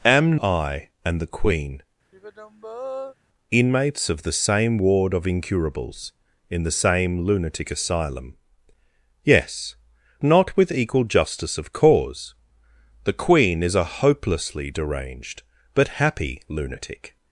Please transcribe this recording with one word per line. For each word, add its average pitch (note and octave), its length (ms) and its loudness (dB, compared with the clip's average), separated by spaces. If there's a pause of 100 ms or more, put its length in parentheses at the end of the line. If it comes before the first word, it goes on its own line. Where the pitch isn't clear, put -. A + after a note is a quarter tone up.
Am D3+ 400 6
I D#2 460 0 (160)
and E2+ 160 0
the E2 60 -4
'queen' C#2+ 540 0 (1700)
inmates B2+ 600 0
of D#2 120 -4
the D#2+ 120 -4
same A2+ 420 0
ward F#2+ 380 2
of F2+ 120 -2
incurables, E2+ 840 -4 (380)
in F2 120 -4
the D#2+ 140 -2
same F2+ 460 0
lunatic F2 480 -2
asylum?" C2+ 680 -6 (880)
"Yes, - 540 2 (460)
not E3+ 340 4
with F#3 160 4
equal C3 320 0
justice - 540 0
of - 140 -12
cause. D#2 600 2 (720)
The G2+ 80 -2
'queen' F#2+ 500 4
is F2 120 -2
a F2+ 100 2
hopelessly D#2+ 840 -2
deranged, C2 720 -8 (320)
but C#3 140 2
happy - 600 -4
lunatic. - 680 -10 (120)